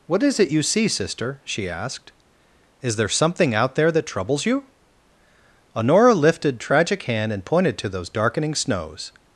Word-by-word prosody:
"What - - 0
is 275 -5 +2
it 200 - +3
you 155 -1 +1
see, 210 +8 +2
sister?" 135 - -4
she 100 -5 -5
asked. 85 0 -9 0.7
"Is 120 -3 -2
there 110 -2 -1
something 155 - +2
out 130 +5 0
there 160 +2 +3
that 160 -2 0
troubles 145 +2 -3
you?" 265 +4 -1 1.1
Honora 180 - +6
lifted 155 - +2
tragic 170 - +1
hand 110 -2 -2
and 100 -3 -7
pointed 165 - +1
to 110 - -5
those 95 -2 -8
darkening 150 - -2
snows. 80 - -4
145 Hz, 165 wpm, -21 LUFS, 110-170 Hz, 1.1 s, Honora